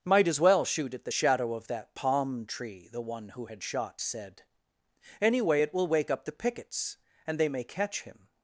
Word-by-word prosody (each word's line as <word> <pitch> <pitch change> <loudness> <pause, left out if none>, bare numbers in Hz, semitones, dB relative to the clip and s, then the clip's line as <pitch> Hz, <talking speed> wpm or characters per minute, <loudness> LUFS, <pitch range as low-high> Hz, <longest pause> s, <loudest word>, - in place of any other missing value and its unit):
"Might 195 +1 +7
as 160 -4 +2
well 185 +3 +7
shoot 140 -5 -1
at 125 - -10
the - - -5
shadow 125 -3 +3
of 115 0 -9
that 120 - -7
palm 135 -4 0
tree," 100 -7 -8
the 120 0 -6
one 115 -3 -8
who 120 +1 -10
had 110 -4 -14
shot - - -4
said. - - -5 0.8
"Anyway 215 -10 +4
it 150 0 +2
will 185 0 +1
wake 155 -3 +2
up 135 - -1
the 150 - -6
pickets, 240 +10 -3 0.3
and 160 0 -3
they 160 -1 +4
may 130 -4 -4
catch 200 +10 -3
him. - - -20
140 Hz, 205 wpm, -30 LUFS, 120-170 Hz, 0.8 s, Might